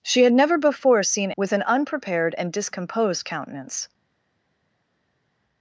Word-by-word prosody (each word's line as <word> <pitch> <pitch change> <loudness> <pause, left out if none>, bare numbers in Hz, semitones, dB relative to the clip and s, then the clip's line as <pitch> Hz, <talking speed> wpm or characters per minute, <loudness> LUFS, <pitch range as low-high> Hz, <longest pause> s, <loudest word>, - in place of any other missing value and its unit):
She 250 - +4
had 245 -1 +6
never 290 +7 +5
before 270 -7 +3
seen 195 0 0
With 195 -1 -3
an 200 -1 +1
unprepared 230 - -1
and 175 - -5
discomposed 205 -1 -3
countenance. 140 -4 -8
205 Hz, 120 wpm, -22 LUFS, 180-255 Hz, -, had